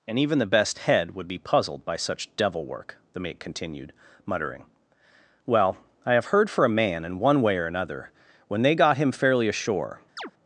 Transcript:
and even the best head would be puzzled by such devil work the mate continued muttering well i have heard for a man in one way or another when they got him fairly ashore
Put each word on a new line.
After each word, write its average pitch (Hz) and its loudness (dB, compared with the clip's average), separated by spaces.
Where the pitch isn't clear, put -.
and 113 -4
even 147 2
the 117 2
best 104 0
head 90 2
would 92 -10
be 90 -8
puzzled 85 -2
by 85 -4
such - -8
devil 85 -2
work - -12
the 90 -10
mate 90 -8
continued 78 -12
muttering 73 -6
well 98 2
i 123 4
have 120 4
heard 202 2
for 160 2
a 113 2
man 87 0
in 90 -8
one 135 4
way 104 2
or 85 -2
another 82 -6
when 107 -2
they 143 4
got 151 4
him 139 2
fairly 127 2
ashore 85 -4